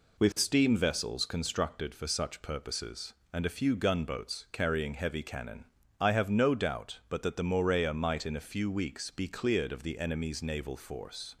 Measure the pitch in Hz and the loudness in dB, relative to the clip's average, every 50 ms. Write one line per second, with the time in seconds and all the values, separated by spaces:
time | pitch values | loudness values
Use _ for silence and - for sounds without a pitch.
0 | _ _ _ - 107 104 - - - - 139 139 135 127 120 87 90 80 73 - | _ _ _ 4 6 6 6 4 0 4 6 6 6 6 6 6 4 2 2 0
1 | - 58 58 - - - - 85 78 - - - 85 78 - - 78 71 - - | -4 -4 -2 -4 -4 -2 -2 -2 -2 -2 0 0 0 0 -2 -6 -6 -6 -6 -8
2 | 90 82 - - 82 73 - - - - 76 67 - - - - - 57 57 - | -4 -4 -2 -2 -2 -4 -6 -12 -8 -6 -6 -6 -6 -8 -8 -8 -8 -8 -10 -10
3 | - - - _ _ _ - 87 85 87 - - 135 139 127 92 92 98 92 87 | -12 -14 -14 _ _ _ -4 -2 -2 -2 -2 0 0 0 2 4 2 2 2 2
4 | 80 78 69 58 52 - - - - _ - - 92 82 80 78 76 71 73 76 | 0 -2 -4 -6 -6 -8 -10 -12 -10 _ -4 0 0 2 2 0 0 -2 -4 -4
5 | 90 85 76 78 73 - - 69 60 57 53 - - _ _ _ _ _ _ _ | -4 -2 -2 -4 -6 -6 -8 -8 -8 -8 -12 -14 -16 _ _ _ _ _ _ _
6 | 98 104 104 113 101 95 104 110 123 143 143 107 98 80 67 57 53 - - - | 2 4 4 4 2 4 4 4 6 4 4 2 0 -2 -2 -4 -8 -12 -14 -16
7 | _ _ 87 80 - 90 - - 87 90 92 92 90 92 90 90 85 78 78 78 | _ _ -6 -2 -2 -2 -2 0 0 2 2 4 4 4 4 4 2 2 0 0
8 | 82 82 80 78 - 82 76 73 - - - 101 104 101 95 101 90 69 65 - | 0 0 0 0 -2 -4 -6 -6 -6 -6 -4 -2 -2 -2 0 -2 -2 -2 -4 -8
9 | - - _ - 95 85 - - - 123 117 92 71 64 67 65 71 80 - - | -10 -8 _ -4 -6 -4 -4 -2 0 2 2 2 2 0 -4 -6 -6 -6 -4 -2
10 | 85 85 80 78 82 80 76 - 82 80 78 76 69 69 65 - - - 73 62 | -2 -2 0 -2 -2 -4 -4 -4 -4 -4 -4 -4 -4 -6 -8 -10 -10 -10 -10 -10
11 | 50 50 - - - - - - | -10 -10 -12 -12 -12 -12 -14 -16